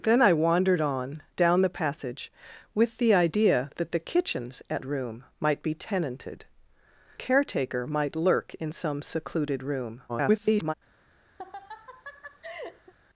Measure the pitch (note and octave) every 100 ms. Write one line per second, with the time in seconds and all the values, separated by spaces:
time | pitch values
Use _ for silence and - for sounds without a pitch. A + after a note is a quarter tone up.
0 | A3 A#3+ A3+ D#3 E3 E3+ F#3+ F3 D3+ C3+
1 | B2+ D3 - - E3+ F3+ F#3 F#3 D#3 C#3
2 | B2+ B2 - _ - - _ G#3 A3+ -
3 | A#3 F#3+ F3 G#3 G#3+ C3+ C#3+ - E3 E3+
4 | - F4 - - A#2+ B2+ - D#3+ C3 C#3+
5 | B2 A2+ - _ D3+ D3+ D#3 D#3 - F#3+
6 | D3+ B2 - - - _ _ _ _ _
7 | _ - - C4 C#4+ E3 B2+ B2 B2+ D3+
8 | D3 D#3+ F3+ C3 - - D#3 - D#3+ C#3+
9 | - D#3+ - E3 C#3+ C3+ C3 C#3 A#2+ A#2+
10 | - A#2 C#3+ G#3 - G#3+ D#3 D#3 _ _
11 | _ _ _ _ F#4 G4 G4 A4 - B4+
12 | C#5+ C#5 C#5+ _ E5 E5+ G4+ - - _
13 | _